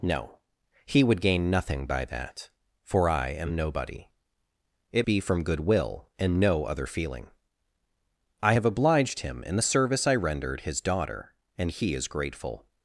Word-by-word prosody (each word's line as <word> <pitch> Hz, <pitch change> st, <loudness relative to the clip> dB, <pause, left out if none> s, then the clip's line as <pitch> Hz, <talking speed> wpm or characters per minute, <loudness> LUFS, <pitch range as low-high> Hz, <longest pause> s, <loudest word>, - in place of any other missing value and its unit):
No, -, -, -3 dB, 0.5 s
he 140 Hz, -1 st, +6 dB
would 115 Hz, -7 st, +3 dB
gain 90 Hz, -3 st, +3 dB
nothing 90 Hz, -7 st, -1 dB
by 65 Hz, -1 st, -2 dB
that, -, -, -10 dB, 0.3 s
for 90 Hz, -4 st, +2 dB
I 70 Hz, -6 st, 0 dB
am 85 Hz, +4 st, -5 dB
nobody. 80 Hz, -2 st, -5 dB, 0.8 s
It 120 Hz, +1 st, +2 dB
be 105 Hz, -4 st, +2 dB
from 90 Hz, -3 st, -1 dB
goodwill, 80 Hz, -3 st, 0 dB
and 90 Hz, -1 st, +1 dB
no 90 Hz, -7 st, +3 dB
other -, -, -5 dB
feeling. 75 Hz, -7 st, -6 dB, 1.1 s
I 105 Hz, +1 st, +6 dB
have 120 Hz, 0 st, +3 dB
obliged 135 Hz, +4 st, +3 dB
him -, -, -8 dB
in 95 Hz, -, -5 dB
the 110 Hz, -, +1 dB
service 135 Hz, +2 st, +3 dB
I 135 Hz, -2 st, +5 dB
rendered 75 Hz, -, -3 dB
his -, -, -4 dB
daughter, -, -, -4 dB, 0.2 s
and 85 Hz, -2 st, -2 dB
he -, -, -2 dB
is 65 Hz, 0 st, -3 dB
grateful." 70 Hz, -1 st, -7 dB
90 Hz, 160 wpm, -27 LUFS, 75-115 Hz, 1.1 s, he